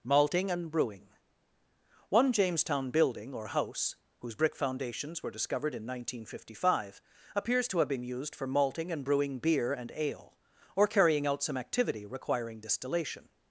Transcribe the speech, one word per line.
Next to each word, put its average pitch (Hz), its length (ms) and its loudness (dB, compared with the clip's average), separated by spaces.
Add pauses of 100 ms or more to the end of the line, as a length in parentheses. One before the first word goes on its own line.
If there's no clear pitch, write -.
MALTING 147 460 4
AND 175 220 -2
BREWING 110 380 0 (1000)
One 247 240 6
Jamestown 160 560 2
building 127 460 2
or 110 140 -6
house 120 480 -2 (220)
(whose 120 140 -8
brick 151 220 0
foundations 131 680 -4
were 123 80 -4
discovered 123 460 -2
in 110 100 -6
nineteen 120 400 -6
fifty - 380 -10
five) 127 380 0 (360)
appears 240 320 0
to 180 100 -2
have 151 100 4
been 127 160 -2
used 123 320 -6
for 135 120 -4
malting 143 440 0
and 147 140 -4
brewing 143 320 2
beer 135 360 2
and 123 180 -6
ale, 143 480 -4 (360)
or 202 120 6
carrying 160 400 4
out 143 160 0
some 139 120 -2
activity 131 520 0
requiring 117 520 -2
distillation. 131 680 -4 (220)